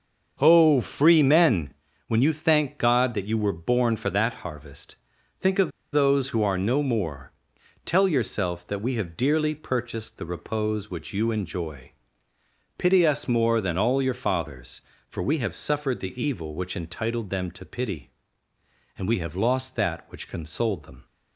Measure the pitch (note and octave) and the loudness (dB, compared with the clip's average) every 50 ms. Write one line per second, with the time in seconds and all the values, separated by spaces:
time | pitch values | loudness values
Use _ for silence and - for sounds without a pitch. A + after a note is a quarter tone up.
0 | _ _ _ _ _ _ _ - C#3 D#3 E3+ E3+ D#3+ D#3+ D3 C3 G#2 - - - | _ _ _ _ _ _ _ 2 6 6 8 8 8 6 4 4 2 -2 -2 4
1 | C#3+ E3 E3+ D#3+ C#3+ C3+ D3 E3+ F3 D3+ A2 F2 D#2 C#2 - _ _ _ _ _ | 6 6 6 6 6 6 6 6 6 4 4 2 -2 -4 -12 _ _ _ _ _
2 | _ _ A2+ A2+ B2+ D#3 D#3 - - E3 D#3 D3+ D3+ C3+ - _ - A#2+ A#2+ B2 | _ _ 2 2 4 2 0 0 2 2 2 2 2 -2 -4 _ 2 2 4 4
3 | B2+ B2+ A2+ G#2+ F#2+ G#2 A2 A2 G#2 G#2 F#2+ E2+ E2 - B2 B2 B2 A#2 A2+ G#2+ | 2 0 0 -4 -2 -2 -2 0 0 0 -2 -2 0 0 2 2 2 2 0 0
4 | - G2 F2 G2+ A2 A#2+ - - - F2 D2+ D2 C#2 D2 D2 - - - - _ | -2 0 0 2 0 0 -2 -6 -8 -8 -8 -8 -12 -14 -14 -14 -14 -16 -18 _
5 | _ _ _ _ _ _ _ _ - F#3+ F#3+ G3+ F#3 D#3 - _ _ _ - D3 | _ _ _ _ _ _ _ _ -2 0 2 2 0 -2 -4 _ _ _ 0 2
6 | C#3 C#3 C#3 C#3+ B2+ - - A2 G#2+ G2+ F#2+ F#2 F#2+ A2 B2+ C#3+ D3 C3+ A#2 A2 | 4 4 2 2 0 0 0 2 2 2 2 0 0 0 0 0 0 0 0 0
7 | F#2 D#2+ C#2 C2 C2+ - _ _ _ _ _ _ _ _ _ _ _ - - F#3 | 0 -2 -6 -8 -14 -18 _ _ _ _ _ _ _ _ _ _ _ -2 2 2
8 | G3 F#3+ D#3+ C3 A2 - - - G2 F2 F2 E2+ - - G#2 G2+ G#2 C3 B2+ A2+ | 2 4 2 0 0 0 -2 -2 0 -2 -2 -4 -6 -6 -6 -4 -2 -2 -2 -2
9 | F#2+ E2+ D#2+ - B2+ C#3+ D3+ D#3 D3+ D3+ D3+ D3+ - - C3 B2 A#2 - - A2+ | -4 -6 -4 -2 0 0 2 2 0 -2 -4 -6 -4 -2 -2 -2 -2 -4 -8 -8
10 | A2 - _ - F#2 D#2+ F2 D#2+ _ - A2 A2 G#2+ G#2+ G#2+ G#2+ F#2+ - F#2 E2 | -8 -8 _ -10 -6 -6 -6 -8 _ -4 -2 -2 0 0 -2 -4 -4 -6 -8 -8
11 | - - - G2 A2+ A2+ A2 G#2+ F#2+ E2 - F#2 E2+ D#2+ D2 C2+ C2 - _ _ | -8 -4 -2 -2 0 0 0 -2 -4 -4 -4 -4 -4 -6 -8 -12 -18 -20 _ _
12 | _ _ _ _ _ _ _ _ _ _ _ _ _ _ _ - - F3+ F#3 F#3 | _ _ _ _ _ _ _ _ _ _ _ _ _ _ _ -2 0 2 4 4
13 | E3+ D#3 C#3+ - - - A#2+ A#2 A2+ A#2 A#2 A2+ F#2+ F#2 E2 F2+ G#2 A#2+ C3 C#3 | 4 4 2 0 -2 0 2 2 2 2 2 2 0 0 0 0 0 2 2 0
14 | C3+ C3 A#2 - - G#2 F#2+ E2+ D#2+ D2 C2+ C2 C2 - - - _ _ _ _ | 0 -2 -4 -2 -2 0 0 0 -2 -4 -10 -12 -14 -16 -16 -18 _ _ _ _
15 | _ _ - F#2+ F2+ G#2 D#3 D3 A#2+ F#2 E2+ - - - D3+ C#3+ - C3+ B2 G2+ | _ _ -6 -4 -2 -2 -2 -2 -2 -4 -4 -6 -2 -2 -2 -2 -2 -4 -4 -4
16 | - F#2 - B2 C3 D3 B2 F2 D#2+ D#2 D2+ E2 F#2 - - F#2 E2+ D#2+ - - | -6 -8 -6 -4 -4 -4 -4 -4 -6 -6 -4 -4 -4 -4 -4 -6 -6 -8 -6 -4
17 | A2 A2+ A#2 A#2 A2 F#2 G2 F#2+ F#2 F2+ F2 - - - - - B2+ A#2 F#2 D2 | -4 -2 -2 -4 -4 -4 -4 -4 -4 -4 -6 -10 -14 -10 -6 -6 -4 -4 -4 -8
18 | C2+ _ _ _ _ _ _ _ _ _ _ _ _ _ _ _ _ _ _ - | -8 _ _ _ _ _ _ _ _ _ _ _ _ _ _ _ _ _ _ -6
19 | G2 F#2 A#2 F#2 E2+ E2 D#2+ F#2 G#2+ A#2+ B2+ C3 - - - - G2+ F2 E2 - | -2 -2 0 0 -2 -4 -2 0 0 2 0 0 -4 -6 -2 -2 -2 -2 -2 -6
20 | - _ - - - - - F2 D#2+ D#2 - - A#2+ A2+ G2+ D#2+ D2 - C#2 B1+ | -12 _ -12 -12 -10 -8 -6 -8 -6 -6 -4 -2 0 0 0 -4 -8 -16 -18 -18
21 | - _ _ _ _ _ _ | -18 _ _ _ _ _ _